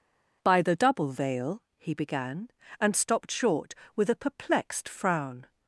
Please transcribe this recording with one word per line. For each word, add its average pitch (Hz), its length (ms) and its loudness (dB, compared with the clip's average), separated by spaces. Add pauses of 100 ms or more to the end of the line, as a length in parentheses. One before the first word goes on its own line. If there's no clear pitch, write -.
(420)
"By 185 200 6
the 175 120 2
double 214 340 2
veil," 135 540 -4 (140)
he - 160 -6
began, 143 560 -6 (320)
and 208 140 2
stopped - 380 0
short - 420 0 (220)
with 208 120 2
a 233 60 2
perplexed - 720 -4
frown. 139 600 -4 (180)